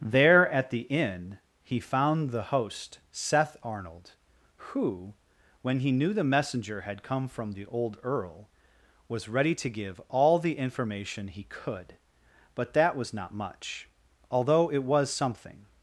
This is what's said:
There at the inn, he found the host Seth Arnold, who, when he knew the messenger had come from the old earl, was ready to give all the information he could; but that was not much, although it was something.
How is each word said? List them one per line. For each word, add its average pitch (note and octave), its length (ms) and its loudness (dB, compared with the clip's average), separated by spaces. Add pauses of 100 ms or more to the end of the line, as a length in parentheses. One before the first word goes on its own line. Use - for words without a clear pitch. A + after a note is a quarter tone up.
There D3+ 460 8
at C3+ 220 0
the A#2 100 -2
inn, G2+ 560 -4 (240)
he B2 180 -4
found C#3+ 520 0
the A#2 100 -2
host - 560 -4 (140)
Seth - 500 0
Arnold, F#2 520 -10 (440)
who, G#2 560 -4 (480)
when B2+ 200 0
he C3+ 100 2
knew C#3 200 2
the G#3 120 0
messenger B2+ 580 0
had G2+ 220 -8
come C3 260 -4
from A2+ 220 -6
the G2 160 -10
old A#2+ 340 -2
earl, G#2 480 -4 (580)
was A2+ 220 -6
ready C#3 240 2
to - 160 -4
give G2+ 400 -8
all D3+ 300 4
the E3 180 -2
information G#2+ 680 -4
he F#2+ 160 -12
could; - 540 -10 (580)
but B2 180 -4
that D#3 220 4
was B2 180 -6
not F#2+ 200 -8
much, - 560 -10 (420)
although D3 400 4
it C#3 120 0
was C#3 300 2
something. - 540 -4 (180)